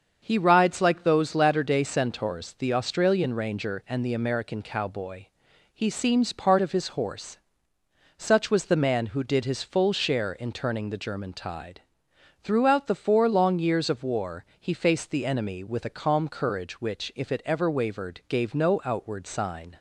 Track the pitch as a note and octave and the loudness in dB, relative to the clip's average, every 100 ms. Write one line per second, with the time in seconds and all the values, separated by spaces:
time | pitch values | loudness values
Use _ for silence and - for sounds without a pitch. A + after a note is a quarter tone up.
0 | _ _ - A3 F3 F3 F3+ - F3+ E3+ | _ _ -4 2 6 8 6 4 2 2
1 | E3+ D#3 D#3 D#3 D3+ D3+ C#3+ C#3 C#3 D3 | 4 4 2 4 4 4 2 0 2 0
2 | B2 - G#2+ E2+ - - C3 B2 - - | -2 -2 -6 -6 -12 -6 -2 0 -2 0
3 | F3+ G3 C#3 A2+ A2 G#2 A2 G2 - B2 | 2 2 0 -2 -4 -4 -6 -8 -6 -4
4 | B2 A#2 A#2 A#2+ A2+ A2 - A2+ G2+ G2+ | -2 -2 0 -2 -4 -8 -6 -6 -4 -6
5 | F#2 F#2 G2 _ _ _ _ _ A3 - | -10 -12 -18 _ _ _ _ _ -4 0
6 | B3 A#3+ A#3+ - G3 F#3+ F#3+ F#3 - - | 2 2 2 0 4 4 4 -2 -4 -4
7 | G#2 - - - _ _ _ _ _ _ | -4 -6 -16 -20 _ _ _ _ _ _
8 | _ _ - A3 - G#3 - D#3+ C#3 B2 | _ _ 2 2 4 -2 2 2 4 2
9 | A2+ C3 B2 C3+ B2+ C3 - F#3 F#3+ F#3+ | 0 -4 0 0 0 -6 -2 0 2 0
10 | - B2+ G#2 F2+ B2 - B2+ A2+ G#2 G2+ | 0 0 -2 -4 -8 -4 -4 -2 -4 -6
11 | A2 G2 F#2+ F2+ F#2+ E2 E2 - _ _ | -6 -6 -8 -10 -10 -10 -12 -18 _ _
12 | _ _ _ _ - A3 C4 C#4 C#4 F#3+ | _ _ _ _ -2 2 4 2 0 -4
13 | - G#3+ A#3 G3 F#3 F3+ E3 E3 D#3 C3+ | 2 4 4 4 4 2 2 0 0 -4
14 | C3 A#2 F#2 E2+ _ _ - E3 F3 E3 | -2 -4 -4 -10 _ _ -6 0 2 2
15 | - D3+ A#2+ C3+ G#2 F#2 G2 A#2 A2+ - | -2 -4 -2 -2 -2 -6 -6 -6 -6 -6
16 | D3+ D3+ D#3+ - C3 G2 F2+ - A2+ G2 | 0 0 -2 -4 -4 -4 -8 -6 -6 -6
17 | - - C3+ B2+ - D#3+ E3+ C#3+ A2+ G#2 | -10 -8 -6 -4 -4 -2 -2 0 -2 -4
18 | F#2 F2 _ B2+ A#2 C#3+ D#3+ G3+ C#3 G#2+ | -10 -12 _ -2 -2 0 0 0 -2 -6
19 | - G2+ F#2 - G2+ E2 E2+ F2 | -6 -10 -8 -6 -6 -6 -14 -18